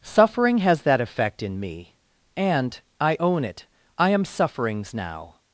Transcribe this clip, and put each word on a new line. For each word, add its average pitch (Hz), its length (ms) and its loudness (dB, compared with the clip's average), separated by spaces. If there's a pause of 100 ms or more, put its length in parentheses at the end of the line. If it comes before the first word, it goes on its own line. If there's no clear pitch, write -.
Suffering 240 580 4
has 180 220 2
that 135 200 2
effect 110 420 -4
in 95 160 -6
me; 87 360 -12 (400)
and, 160 440 -2 (200)
I 156 200 0
own 170 240 0
it, - 240 -8 (300)
I 185 140 2
am 202 140 2
sufferings 113 680 -2
now." 85 420 -10 (180)